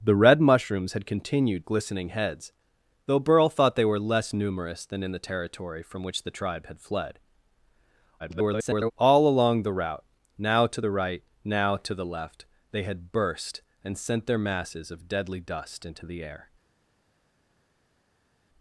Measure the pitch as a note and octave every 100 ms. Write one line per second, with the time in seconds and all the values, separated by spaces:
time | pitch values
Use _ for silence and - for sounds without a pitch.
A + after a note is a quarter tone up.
0 | G#2+ G2+ A2+ D3+ D3 B2+ - G2 F#2 A2
1 | - G#2 - C#3+ B2+ F2+ - G#2+ - G2
2 | F2+ A2 G#2 D2+ - _ _ _ _ _
3 | - C#3 C3+ D#3+ D#3 - C3+ B2 A2 G#2
4 | G#2+ A2+ - G#2 G#2 F#2 E2+ E2+ - G2
5 | F#2+ F2+ - F#2 E2+ - F2 D#2+ - F#2+
6 | F#2 - - - F#2+ E2 - D#2 - G2+
7 | D2+ - _ _ _ _ _ _ _ _
8 | _ _ E2 E2 G#2+ G#2 - G#2+ A2+ -
9 | B2+ C#3+ D3+ C3 A#2+ A#2 G#2 F#2 E2 D2+
10 | _ _ _ - G#2+ A2+ A#2 - A2 G2
11 | F2+ F2+ _ _ G#2+ G#2 G2+ G2 - F#2
12 | F2 E2 D#2+ - - _ _ G#2+ F#2+ F#2
13 | F2 A#2 F#2+ D#2 - - _ _ G2 G2
14 | - A#2 A2 A#2 G2+ F#2+ E2+ D#2+ D#2 E2+
15 | E2+ G2+ F#2+ F#2 E2+ E2 - - E2+ D#2+
16 | E2 F2 D#2 D2 - _ _ _ _ _
17 | _ _ _ _ _ _ _ _ _ _
18 | _ _ _ _ _ _